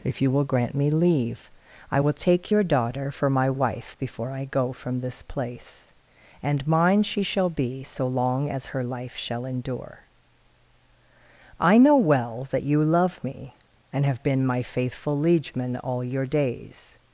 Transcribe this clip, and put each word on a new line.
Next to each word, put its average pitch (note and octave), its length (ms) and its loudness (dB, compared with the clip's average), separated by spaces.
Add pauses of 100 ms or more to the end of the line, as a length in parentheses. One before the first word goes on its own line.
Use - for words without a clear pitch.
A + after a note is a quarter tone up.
If - 180 -2
you C3+ 100 4
will C#3 120 2
grant B2+ 320 0
me C#3+ 140 2
leave, D3+ 600 2 (420)
I C#3 80 2
will C#3+ 160 2
take F3+ 400 2
your G#3 120 4
daughter C#3 480 0
for C#3 220 0
my C3+ 180 2
wife C3 500 -2
before B2 320 -6
I C3+ 140 -6
go C3 280 0
from B2+ 280 -6
this B2+ 220 -8
place, - 720 -8 (500)
and C#3+ 240 0
mine E3+ 360 4
she G3+ 200 -2
shall F#3 260 0
be C3 340 -2
so C3 240 -4
long B2+ 440 0
as C3+ 160 -6
her C3 160 -4
life B2 340 -6
shall A#2+ 280 -6
endure. B2+ 540 -6 (1600)
I F3+ 180 6
know C#4+ 180 8
well C3 540 2
that C3 140 -2
you D3 180 2
love E3+ 400 2
me C#3 320 -10 (380)
and C#3+ 120 0
have C3+ 180 0
been C3+ 220 2
my B2+ 180 0
faithful B2+ 540 -2
liegeman C#3+ 640 0
all B2+ 220 -4
your C3 240 -4
days. C3 680 -4 (160)